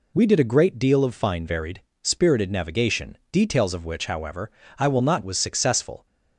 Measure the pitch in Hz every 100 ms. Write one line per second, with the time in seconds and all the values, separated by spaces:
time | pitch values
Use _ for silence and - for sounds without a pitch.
0 | _ 170 220 190 120 127 185 120 131 139
1 | 131 - 107 87 80 82 80 98 _ _
2 | - - 175 127 95 98 85 85 117 -
3 | 67 - _ 180 220 135 98 87 82 80
4 | - 80 78 82 107 _ - - 143 127
5 | 127 170 95 92 104 - 127 123 - -
6 | _ _ _